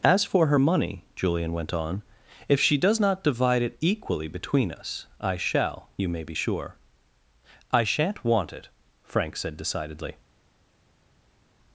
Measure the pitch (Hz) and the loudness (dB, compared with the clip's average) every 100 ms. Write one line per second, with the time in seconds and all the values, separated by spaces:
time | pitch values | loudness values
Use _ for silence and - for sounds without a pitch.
0 | 135 196 - 185 156 143 139 180 85 87 | 6 4 4 4 4 4 4 2 0 -6
1 | _ - 92 85 82 82 80 85 80 95 | _ -2 0 0 0 -2 -2 -2 -2 -4
2 | - - - - - 139 - 143 180 220 | -8 -20 -20 -20 0 2 2 2 2 2
3 | 202 185 151 120 127 123 120 - 147 214 | 0 2 0 2 2 2 0 0 0 0
4 | - 82 80 85 - 139 101 - - - | -2 -2 -2 -8 0 2 2 -4 -10 -12
5 | - - 101 90 - 143 95 - - - | -14 -6 -4 -2 -2 0 -2 -4 -12 -4
6 | 92 85 78 78 - 92 73 - _ _ | -2 -2 -6 -4 -2 -4 -6 -14 _ _
7 | _ _ _ _ _ - _ 123 113 - | _ _ _ _ _ -20 _ 0 2 0
8 | 170 208 117 113 80 67 - _ _ _ | -2 -2 0 2 0 -8 -16 _ _ _
9 | _ - 82 - 85 78 85 85 78 78 | _ -2 -2 -4 -8 -6 -6 -4 -6 -8
10 | 73 - _ _ _ _ _ _ _ _ | -10 -10 _ _ _ _ _ _ _ _
11 | _ _ _ _ _ _ _ | _ _ _ _ _ _ _